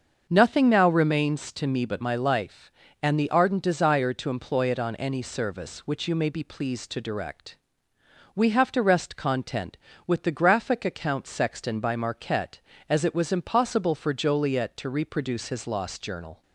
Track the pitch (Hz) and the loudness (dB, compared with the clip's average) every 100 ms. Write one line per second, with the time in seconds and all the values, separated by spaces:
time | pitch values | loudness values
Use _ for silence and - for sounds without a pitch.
0 | _ _ _ 175 233 294 262 214 180 165 | _ _ _ 6 6 6 6 6 6 6
1 | 151 147 147 147 - - 143 131 120 98 | 4 2 0 -2 -6 -6 -2 -2 -2 -4
2 | 120 120 135 123 95 - - _ - _ | -2 0 0 0 -2 -14 -20 _ -20 _
3 | 147 151 147 165 185 190 180 160 160 147 | 0 0 2 2 4 2 -2 2 2 2
4 | 127 127 147 127 - 131 127 123 117 110 | 0 -2 -4 -6 -2 0 0 0 -4 -4
5 | 135 131 120 - 107 92 80 - - 151 | -6 -6 -6 -6 -6 -6 -12 -12 -6 -6
6 | - 165 156 160 143 - 135 123 - 127 | -2 -2 -2 -4 -10 -6 -4 -4 -6 -8
7 | 113 104 82 - - - _ _ _ _ | -6 -6 -8 -12 -20 -20 _ _ _ _
8 | _ _ - - 226 220 262 262 196 180 | _ _ -12 0 2 2 2 2 4 4
9 | - - 143 131 - 110 90 - - - | 0 -4 -2 -2 -2 -6 -6 -12 -20 -16
10 | - 175 180 143 175 220 - 240 185 - | -4 -2 -2 2 4 4 2 -2 -2 -4
11 | 156 135 - - 123 - - 110 117 117 | -4 -4 -6 -2 -2 -2 -6 -2 -2 -2
12 | 117 113 - 127 85 - _ - _ 147 | -4 -6 -4 -4 -4 -14 _ -20 _ 0
13 | 165 170 165 185 - 233 247 226 175 151 | 2 0 0 -2 0 0 0 0 0 0
14 | 151 135 151 147 143 131 113 - 135 139 | -2 0 0 2 0 0 -4 -6 -6 -4
15 | 160 165 131 117 - 120 - 104 92 - | -4 -4 -4 -6 -4 -8 -4 -4 -4 -8
16 | - 87 80 80 _ | -10 -10 -10 -16 _